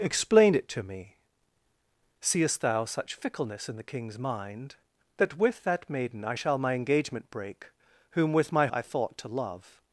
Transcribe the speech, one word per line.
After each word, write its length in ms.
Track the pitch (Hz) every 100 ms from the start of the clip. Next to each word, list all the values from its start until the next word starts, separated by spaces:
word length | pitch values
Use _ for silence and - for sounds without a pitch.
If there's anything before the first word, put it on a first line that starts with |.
explain 540 | 185 - - 220 214
it 120 | 185 -
to 140 | 127
me: 360 | 98 95 90 _ _ _ _ _ _ _ _ _ _ _
seest 420 | - 180 156 -
thou 240 | 131 113
such 280 | 113 - -
fickleness 560 | - 269 - 120 107 -
in 60 |
the 80 | 110
king's 340 | - 135 113 107
mind, 560 | 131 113 101 107 135 - _ _ _ -
that 200 | 190 151
with 260 | 226 -
that 240 | 190 175 -
maiden 380 | 139 123 113
I 100 | 107
shall 240 | 123 160 139
my 160 | 131
engagement 540 | 127 123 147 143 117 -
break, 420 | 113 98 - - _ _ _ _
whom 200 | 175 156
with 220 | 160 147
my 140 | 156 139
I 120 | 113
thought 360 | - 143 113 -
to 100 | 107
love? 480 | 123 113 90 - _ _